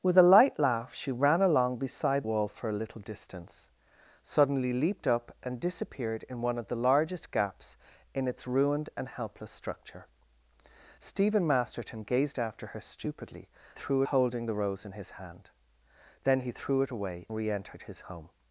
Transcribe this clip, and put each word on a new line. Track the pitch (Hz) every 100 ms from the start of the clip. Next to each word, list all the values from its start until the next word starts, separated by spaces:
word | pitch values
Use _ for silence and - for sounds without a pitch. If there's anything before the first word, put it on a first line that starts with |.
With | 185 180
a |
light | 175 190 269 -
laugh | 139 117 120
she | - -
ran | 123 143 170
along | 190 143 127 123
beside | 131 - 139 139
wall | 110 110 104
for | - 110
a | 104
little | 110 113
distance, | 104 104 - 92 82 - - _ _ _ - -
suddenly | - - 139 139 127
leaped | 123 160 208 131
up | 120 - -
and | 127 123
disappeared | 175 - 202 - 113 113 -
in | 123
one | 120 120
of | 110
the | 117
largest | 123 143 160 180 -
gaps | 117 101 - - - - - _
in | 135 131
its | 120 123
ruined | 127 143 147 151 -
and | 127
helpless | - 110 - 107
structure. | - - - - 92 - _ _ _ _ - - - - -
Stephen | - - 208 208 165
Masterton | 131 120 - 113 110
gazed | 104 127 143 -
after | 113 - 110
her | 107
stupidly, | - - 151 - 113 87 90 _ -
threw | - - 135
holding | 135 135 127 117
the | 117 104
rose | 101 98
in | 104
his | 101 95
hand. | - 90 92 - _ _ _ _ _ - _
Then | - 131
he | 123
threw | - - 135
it | 135
away | 117 98 90 -
re | 110 107
entered | 104 95 104
his | - 92
home. | - 87 80 _ _